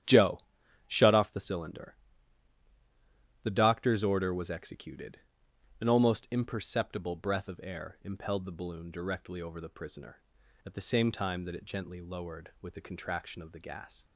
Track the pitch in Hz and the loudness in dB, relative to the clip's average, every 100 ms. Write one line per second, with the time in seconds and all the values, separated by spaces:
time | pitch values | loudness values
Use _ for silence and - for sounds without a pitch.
0 | - 123 95 - _ _ _ _ _ - | 10 8 8 0 _ _ _ _ _ 6
1 | 110 107 101 101 - 90 80 - - - | 8 8 4 -6 -6 -6 -6 -10 -14 -18
2 | _ _ _ _ _ _ _ _ _ _ | _ _ _ _ _ _ _ _ _ _
3 | _ _ _ _ 113 98 110 117 127 110 | _ _ _ _ -2 6 6 6 2 4
4 | 101 98 92 90 87 82 - - - 65 | 4 2 2 -2 -4 -6 -8 -14 -12 -12
5 | - - _ _ _ _ _ - 117 120 | -14 -16 _ _ _ _ _ -2 4 6
6 | 120 110 - 120 120 113 - 120 107 107 | 6 4 -2 -2 -2 -4 -2 -2 -2 -4
7 | 90 85 101 98 98 87 92 87 80 - | -4 -4 -2 -2 -4 -12 -10 -10 -10 -12
8 | - 95 - 101 92 82 90 85 85 87 | -10 -8 -2 -2 -4 -8 -8 -8 -8 -6
9 | 90 92 - 90 85 82 80 - 80 - | -4 -6 -6 -8 -8 -8 -12 -10 -12 -10
10 | - - _ _ _ _ - - - 120 | -16 -20 _ _ _ _ -12 -8 0 2
11 | 117 - 95 90 87 85 - 101 87 90 | 2 0 -2 -2 -4 -8 -6 -8 -6 -12
12 | 87 90 87 80 87 _ 90 98 - 87 | -10 -8 -8 -10 -16 _ -14 -12 -12 -10
13 | - 85 - - 82 80 73 71 - - | -4 -6 -6 -14 -14 -14 -12 -12 -14 -20
14 | _ | _